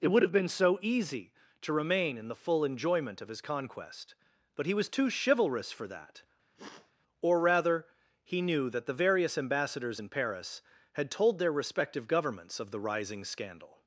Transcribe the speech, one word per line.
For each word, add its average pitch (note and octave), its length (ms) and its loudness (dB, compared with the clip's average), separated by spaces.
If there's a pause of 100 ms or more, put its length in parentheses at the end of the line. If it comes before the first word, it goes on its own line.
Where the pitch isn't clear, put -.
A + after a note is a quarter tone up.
It D#3 60 2
would G#3+ 160 6
have G3+ 80 2
been F3+ 160 2
so F3+ 340 4
easy F#3+ 500 -2 (300)
to - 100 -4
remain D#3 460 0
in A2 100 -10
the A#2 80 -6
full D#3+ 300 2
enjoyment C3+ 560 -2
of G#2+ 80 -10
his A2+ 100 -10
conquest; - 760 -10 (400)
but C#3+ 100 -2
he F3+ 80 2
was G3+ 160 0
too C4 220 2
chivalrous F#3+ 600 2
for A2 160 -10
that, E2+ 360 -14 (1000)
or, E3+ 180 4
rather, E3+ 460 4 (380)
he F3+ 180 -2
knew D#3 280 2
that A#2 180 -4
the C3 120 -6
various F3+ 380 2
ambassadors C3 640 -2
in G#2 80 -10
Paris G#2 540 -4 (320)
had C#3+ 180 -4
told G#3+ 280 2
their F3 120 2
respective C#3+ 560 -2
governments B2 540 -2
of G#2 100 -8
the A2 80 -4
rising G#2 460 -4
scandal. F2 600 -12